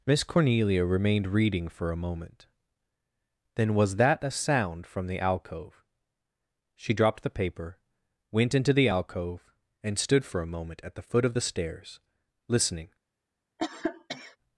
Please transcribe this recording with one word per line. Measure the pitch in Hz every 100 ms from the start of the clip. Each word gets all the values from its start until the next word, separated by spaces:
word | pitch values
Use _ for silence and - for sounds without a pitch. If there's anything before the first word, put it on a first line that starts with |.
| -
Miss | 147
Cornelia | - 175 143 117 104 92
remained | 90 92 101 104 95
reading | 104 110 95 85
for | - 85
a | 85
moment. | 87 85 85 _ - _ _ _ _ _ _ _ _ _ _
Then | - 110
was | 107 104 98
that | 127 156
a | 139
sound | - - 139 95 82 87
from | 98
the | 92 92
alcove? | 92 92 - 82 78 _ _ _ _ _ _ _ _ _ _
She | _ -
dropped | 107 110 -
the | -
paper, | - 92 - 85 - _ _ _ _ _
went | 107 120
into | 135 131
the | 135 127
alcove | 92 90 95 87 87 _ _ _ _
and | 107 101
stood | - 139
for | - 92
a | 82
moment | 85 82 80
at | 87 -
the |
foot | - 117 123
of |
the | 120
stairs, | - - 82 - - - _ _ _ _ -
listening. | 117 - 85 80 _ _ _ _ _ _ _ - - 320 - _ - - _ _